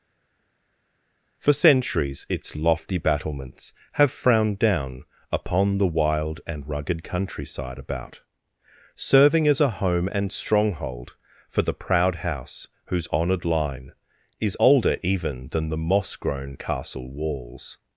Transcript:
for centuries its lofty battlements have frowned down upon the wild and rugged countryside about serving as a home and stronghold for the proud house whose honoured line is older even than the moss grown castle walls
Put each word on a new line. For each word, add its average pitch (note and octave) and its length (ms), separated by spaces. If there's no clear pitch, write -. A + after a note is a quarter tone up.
for C#3+ 140
centuries G#2 720
its - 260
lofty D#2+ 440
battlements D2 720
have D3 200
frowned A2 460
down C#2 460
upon G2 460
the G2 80
wild D#2 600
and D2 220
rugged D2+ 340
countryside C#2+ 760
about C2 420
serving D3 540
as D3 140
a B2 180
home F2+ 320
and G2 220
stronghold D#2+ 840
for - 140
the D#2 120
proud F2+ 420
house D2+ 520
whose F2+ 200
honoured E2+ 380
line C#2+ 460
is G#2 200
older A2+ 460
even D#2 460
than D#2+ 200
the D#2+ 80
moss F2+ 380
grown C#2 420
castle C2 540
walls C#2 680